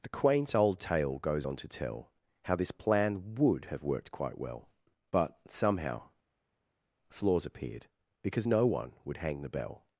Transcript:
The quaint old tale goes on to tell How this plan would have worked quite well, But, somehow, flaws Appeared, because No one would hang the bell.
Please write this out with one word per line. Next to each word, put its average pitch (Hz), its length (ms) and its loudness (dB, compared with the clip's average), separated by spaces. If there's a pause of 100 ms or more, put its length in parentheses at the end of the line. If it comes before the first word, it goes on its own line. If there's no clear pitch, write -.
The - 60 -12
quaint 143 460 2
old 104 240 4
tale 71 400 0
goes 76 260 -2
on 67 140 -4
to - 100 -12
tell 57 460 -8 (300)
How 90 120 2
this 87 160 0
plan 104 640 0
would 113 320 4
have 69 160 -8
worked 71 300 -2
quite - 260 -6
well, 60 300 -8 (420)
But, 87 260 2 (120)
somehow, 80 640 -2 (1000)
flaws 92 360 2
Appeared, 57 400 -10 (380)
because 107 240 -2
No 113 200 4
one 65 280 0 (100)
would 71 140 -8
hang 73 240 -4
the 69 80 -10
bell. 60 360 -8 (140)